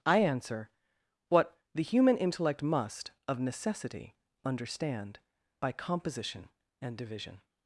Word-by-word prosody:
I 210 - +8
answer 120 - +1 0.6
what, 170 0 +6 0.2
The 160 - +1
human 255 +6 +7
intellect 165 -6 +1
must 145 -8 -1 0.2
of 135 -2 -1
necessity 130 - -4 0.3
understand 120 -4 -4 0.4
by 135 -2 -1
composition 165 - -4 0.3
and 120 -2 -6
division. 110 -5 -9
140 Hz, 110 wpm, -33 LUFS, 120-170 Hz, 0.6 s, I